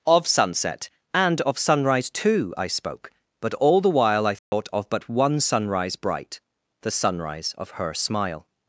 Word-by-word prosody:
Of 170 +1 +6
sunset 90 -3 +1 0.2
and 180 -2 +3
of 140 -2 -1
sunrise, 135 -5 +2
too, 215 -1 0
I - - -2
spoke, - - -5 0.3
but 115 - -4
all 165 +7 +5
the 200 - +4
while 105 - +3
I 105 - +2
thought 105 +1 -5
of 105 0 -3
but 110 - -4
one 135 +5 +1
sunrise 95 -9 0
bright, - - -6 0.4
The - - -3
sunrise 80 -2 -2
of - - -10
her - - -6
smile. 100 -8 -3
115 Hz, 165 wpm, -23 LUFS, 100-150 Hz, 0.4 s, Of